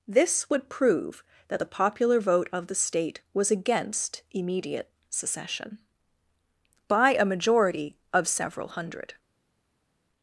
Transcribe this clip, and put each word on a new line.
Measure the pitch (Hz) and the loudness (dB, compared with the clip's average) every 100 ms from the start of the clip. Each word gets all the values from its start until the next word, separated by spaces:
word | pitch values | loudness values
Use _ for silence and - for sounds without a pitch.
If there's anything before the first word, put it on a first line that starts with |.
| - | 2
This | 208 349 - - | 2 4 0 0
would | 285 - | -2 -2
prove | - 254 160 80 - _ _ _ | 0 2 2 -2 -12 _ _ _
that | - | -6
the | |
popular | - - 196 - 240 240 | -6 0 0 2 2 2
vote | 196 180 - | 4 2 2
of | 180 175 | -6 -4
the | |
State | 190 - 165 165 - _ | -4 -2 -2 -4 -8 _
was | 196 196 | -2 2
against | 202 185 220 196 220 - - _ | 2 2 0 -2 -6 -6 -10 _
immediate | 190 180 185 147 143 - _ _ | -6 -2 -4 -4 -8 -8 _ _
Secession | - - 156 151 - - 214 _ _ _ _ _ _ _ _ _ _ _ | -6 -6 -6 -8 -10 -10 -16 _ _ _ _ _ _ _ _ _ _ _
by | 208 269 | 4 4
a | 254 | 4
majority | 202 185 220 233 190 156 147 _ _ | 2 2 2 4 4 0 -8 _ _
of | 180 165 | 0 0
several | - 147 - - | -4 -4 -6 -10
hundred. | - 165 - - - _ _ _ _ _ _ _ _ _ _ | -10 -10 -12 -16 -18 _ _ _ _ _ _ _ _ _ _